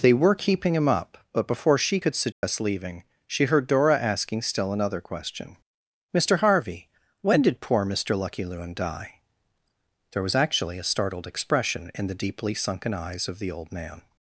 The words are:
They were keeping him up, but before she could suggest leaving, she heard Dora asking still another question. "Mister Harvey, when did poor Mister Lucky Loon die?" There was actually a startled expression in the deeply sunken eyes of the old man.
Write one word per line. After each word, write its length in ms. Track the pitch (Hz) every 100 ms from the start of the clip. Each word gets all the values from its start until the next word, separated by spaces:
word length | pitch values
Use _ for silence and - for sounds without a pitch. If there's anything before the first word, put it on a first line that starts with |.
They 120 | 127
were 200 | 123 175
keeping 400 | 196 - 185 180
him 140 | 165 147
up, 320 | 95 - - _
but 160 | 117 107
before 300 | 123 160 139
she 220 | - 196
could 180 | 165
suggest 460 | - 123 - 98 -
leaving, 420 | 107 95 92 87 - _ _
she 200 | - 135
heard 200 | 156 131
Dora 320 | 135 151 151
asking 440 | 113 101 - 110
still 300 | - - 98
another 280 | 101 104 90
question. 560 | - 82 - - - - _ _ _ _ _
"Mister 240 | 180 - 175
Harvey, 520 | 214 190 107 85 _ _ _ _
when 220 | 196 175
did 160 | 143 123
poor 260 | - 113
Mister 300 | 98 98 -
Lucky 300 | 101 95 -
Loon 300 | 90 87 85
die?" 420 | 87 87 82 - _ _ _ _ _ _ _ _ _ _
There 100 | 101
was 140 | 95 131
actually 420 | 151 - 85 92
a 100 | -
startled 380 | - 98 90 87
expression 640 | - - 139 110 - 82
in 120 | - 98
the 160 | 92
deeply 320 | 98 - 104
sunken 400 | - - 92 120
eyes 320 | 95 85 90 -
of 140 | 92
the 100 | 98
old 220 | 82 80
man. 280 | 90 80 76 _ _